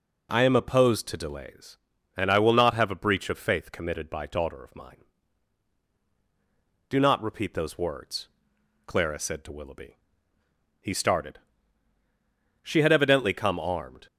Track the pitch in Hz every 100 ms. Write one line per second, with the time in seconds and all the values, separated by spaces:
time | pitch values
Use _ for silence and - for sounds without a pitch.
0 | _ _ _ 113 131 123 - 131 127 107
1 | - 87 80 71 65 - - - _ _
2 | _ - 95 101 110 117 120 110 104 92
3 | 107 95 - 90 - 90 - - 85 82
4 | 76 78 73 90 80 69 62 - 64 -
5 | _ _ _ _ _ _ _ _ _ _
6 | _ _ _ _ _ _ _ _ _ 135
7 | 139 131 107 - 95 - 80 - 85 69
8 | - - - _ _ _ _ _ - -
9 | 82 73 - 76 - 73 69 64 62 _
10 | _ _ _ _ _ _ _ _ - 92
11 | - 90 69 - _ _ _ _ _ _
12 | _ _ _ _ _ _ - 160 151 156
13 | 139 139 104 - 104 90 82 87 65 64
14 | -